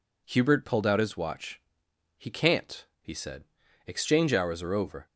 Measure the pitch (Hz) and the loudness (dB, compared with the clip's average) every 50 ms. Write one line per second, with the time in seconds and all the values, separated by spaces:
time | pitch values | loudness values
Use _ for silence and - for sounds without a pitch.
0 | _ _ _ _ _ - - 123 123 139 147 143 - - 127 110 101 104 101 101 | _ _ _ _ _ 0 2 2 4 6 4 2 2 0 0 2 4 4 4 4
1 | 110 107 - 92 85 80 - - - - - _ _ _ _ _ _ _ _ _ | 2 0 -2 -6 -4 -6 -6 -8 -12 -16 -16 _ _ _ _ _ _ _ _ _
2 | _ _ _ _ - 120 - - - 165 165 - - - - - - _ _ _ | _ _ _ _ -14 -12 -6 0 2 2 2 2 -2 -8 -16 -16 -18 _ _ _
3 | _ - 80 - - - 67 69 76 _ _ _ _ _ _ _ _ - - - | _ -12 -12 -10 -10 -10 -12 -12 -16 _ _ _ _ _ _ _ _ -12 -8 -8
4 | - - 151 160 165 151 123 95 90 87 85 85 87 85 95 104 98 80 - 76 | 0 2 2 2 4 2 2 2 0 -2 -4 -6 -4 -2 -2 -2 -2 -4 -8 -14
5 | - _ _ | -16 _ _